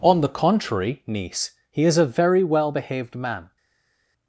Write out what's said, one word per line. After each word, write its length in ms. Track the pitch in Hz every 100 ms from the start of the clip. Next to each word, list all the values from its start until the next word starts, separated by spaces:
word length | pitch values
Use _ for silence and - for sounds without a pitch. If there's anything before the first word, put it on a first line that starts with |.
"On 180 | 170 180
the 80 | 143
contrary, 720 | - 165 214 - 101 98 143
niece, 460 | - 107 87 - - _ _
he 140 | -
is 160 | 165 160
a 80 | 147
very 360 | 113 175 185
well 280 | 180 151 151
behaved 480 | 143 - 131 120 123
man. 340 | 123 104 87 _ _ _ _ _ _ _